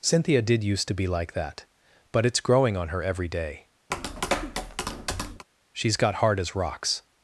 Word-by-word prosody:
Cynthia 165 -5 +5
did 115 0 +3
used 100 -1 +1
to - - -1
be 95 -1 -1
like 85 -2 -3
that, - - -6 0.5
but 115 +1 +4
it's 120 - +4
growing 125 -5 +5
on 85 -2 -3
her 90 +3 -3
every 95 -2 -2
day. 85 -4 -6 2.1
She's 110 -3 +2
got 105 - +3
hard 105 -4 +3
as 90 -2 -3
rocks." - - -1
100 Hz, 160 wpm, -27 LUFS, 90-120 Hz, 2.1 s, Cynthia